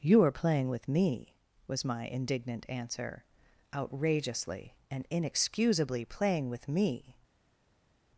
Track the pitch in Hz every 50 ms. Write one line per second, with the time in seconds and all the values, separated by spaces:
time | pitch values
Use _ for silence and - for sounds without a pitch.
0 | - 147 214 233 180 143 - - - 165 156 143 131 131 127 117 - - 135 170
1 | 196 175 127 - - - _ _ _ _ _ _ - - 135 127 - 135 120 117
2 | 117 - - 127 131 123 135 127 120 123 120 110 - - 131 123 120 117 - -
3 | 120 113 - - - _ _ _ _ _ _ _ _ _ - 143 135 - 139 135
4 | 151 160 156 151 143 127 117 - - - 90 95 - - - _ _ _ 135 131
5 | - - 160 170 165 143 - - - - - - 226 240 208 160 151 123 127 120
6 | 117 - - - 202 202 185 160 135 123 120 117 - - 143 180 214 175 123 -
7 | - - - _ _ _ _ _ _ _ _ _ _ _ _ _ _ _ _ _
8 | _ _ _